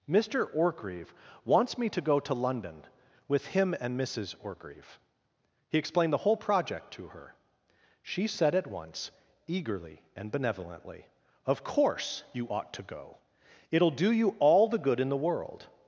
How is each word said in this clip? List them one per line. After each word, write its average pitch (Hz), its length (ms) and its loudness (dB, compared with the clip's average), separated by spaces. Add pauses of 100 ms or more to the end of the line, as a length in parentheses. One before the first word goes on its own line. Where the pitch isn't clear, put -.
"Mister 220 380 2
Orgreave 117 680 -2 (320)
wants 180 320 4
me 240 120 0
to 190 120 -2
go 143 180 4
to 139 140 -2
London 120 520 -4 (420)
with 143 200 0
him 190 320 2
and 123 180 -4
Missus 117 380 -4
Orgreave." 78 640 -14 (720)
He - 80 0
explained 165 340 2
the 147 140 0
whole 214 120 4
project 175 580 -2
to 90 140 -14
her. 73 260 -18 (680)
She - 260 -4
said 156 280 2
at 180 120 0
once, 82 440 -10 (360)
eagerly 104 540 -6 (140)
and 104 160 -8
benevolently 90 760 -6 (400)
"Of - 180 0
course - 600 0 (100)
you 120 140 -4
ought 104 300 -4
to 101 80 -10
go. 73 340 -12 (540)
It'll 170 200 4
do 165 220 2
you 226 260 2
all 175 300 8
the 214 100 0
good 127 220 2
in 131 80 2
the 139 80 0
world. 139 500 -4 (200)